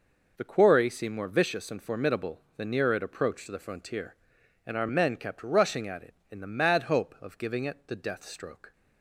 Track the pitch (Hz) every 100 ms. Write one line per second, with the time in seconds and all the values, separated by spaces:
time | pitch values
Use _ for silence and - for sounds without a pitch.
0 | _ _ _ - 120 - 202 143 120 -
1 | 113 110 98 117 175 104 - 104 - 113
2 | 147 113 92 80 _ - 107 123 135 107
3 | 95 - 127 - - 95 - 90 - 113
4 | 82 _ _ _ _ _ - 113 113 143
5 | 160 117 107 - 113 185 196 135 104 90
6 | 82 _ _ 104 95 110 160 175 123 143
7 | 98 - 104 - 113 123 139 - - 107
8 | 104 92 - - 85 76 - _ _ _